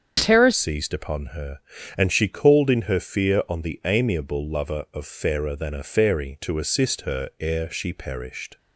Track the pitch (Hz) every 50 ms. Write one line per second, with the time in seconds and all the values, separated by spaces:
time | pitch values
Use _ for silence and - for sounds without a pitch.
0 | _ _ _ - - - 220 226 247 262 - - - - 76 73 73 - - 76
1 | - - 78 73 71 65 69 - 73 69 69 - _ _ - - - - - -
2 | 98 92 - - 107 98 - - - 143 147 147 143 135 127 117 101 - 98 90
3 | - - - 101 98 98 98 104 - - 85 85 80 85 - - - 87 101 113
4 | 127 120 92 80 71 69 73 71 76 76 78 76 73 76 78 73 - _ - 76
5 | 73 - - - - 85 76 73 76 73 71 73 80 73 73 69 69 - - 110
6 | 110 107 92 78 69 67 69 _ - - 82 78 76 - - - 135 127 - -
7 | - 82 69 65 67 - _ _ 78 80 80 82 82 80 - - - 90 82 -
8 | - - 65 64 62 65 - - - - - _ _ _ _